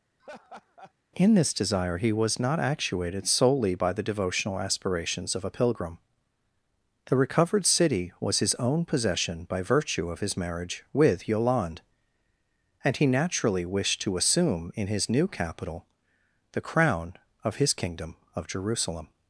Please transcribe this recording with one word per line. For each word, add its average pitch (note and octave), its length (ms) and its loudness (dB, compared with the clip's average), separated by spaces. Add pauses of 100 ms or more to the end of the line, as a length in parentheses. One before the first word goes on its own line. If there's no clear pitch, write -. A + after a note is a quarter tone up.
(1160)
In G#3 180 6
this E3+ 200 4
desire F#2 440 -2
he A2 140 2
was G#2+ 280 0
not C3+ 180 0
actuated G2 680 -2
solely B2 480 4
by F2+ 180 2
the G2+ 100 -4
devotional G2+ 560 -2
aspirations F2+ 760 -4
of F#2+ 100 -4
a F#2+ 60 -4
pilgrim. F2+ 480 -2 (1080)
The C3+ 100 4
recovered E3+ 500 2
city G2+ 520 2
was A2 200 0
his G#2+ 160 2
own D3 320 0
possession F2+ 580 -2
by F#2 160 -4
virtue F#2 480 0
of E2+ 120 -6
his G2+ 160 -4
marriage F2 560 -6
with A#2+ 360 4
Yolande, A2 540 0 (1000)
and C#3 140 0
he D3 100 4
naturally B2+ 600 2
wished G2 360 -2
to F#2 140 -2
assume F#2 580 0
in G#2 120 -4
his G#2 240 -2
new C#3+ 160 2
capital E2+ 580 -6 (680)
the - 80 -2
crown F2+ 540 0 (280)
of G#2 140 -2
his C#3+ 160 2
Kingdom E2+ 440 -6 (180)
of E2 120 -6
Jerusalem. F#2+ 640 -4 (200)